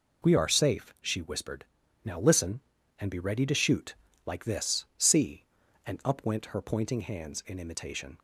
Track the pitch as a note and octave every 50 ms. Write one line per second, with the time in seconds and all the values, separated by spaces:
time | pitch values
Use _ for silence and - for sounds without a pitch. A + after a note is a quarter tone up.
0 | _ _ _ _ - E3+ F3 E2+ D#2+ - - - D3+ C#3+ G#2 E2+ - - - _
1 | - - - F#2+ D#2+ - D2 - - - C#2+ C#2 - _ _ _ _ _ _ _
2 | _ G#2+ F2+ E2+ G2 D3+ E3 - - F2+ G#2 B2+ _ _ _ _ _ _ _ -
3 | G#2 F#2+ F#2 F2 F2 G2 G#2+ A#2+ C#3 C3+ C#3+ - - - C3 - - - - -
4 | _ _ _ _ _ - F2 F2 - A2+ G#2+ - - - - - - _ _ _
5 | - - - D#3+ B2 D2+ - - _ _ _ _ _ _ _ _ _ - F#2+ -
6 | - A#2+ C3+ - - A2+ G#2+ A2 - - - G2+ - - A#2 A2 A2 - C3 A#2
7 | - - A2 E2+ D#2+ D2+ C#2 - - - F#2 F#2 F2 E2 E2 - - D2 C#2 -
8 | - C#2 - _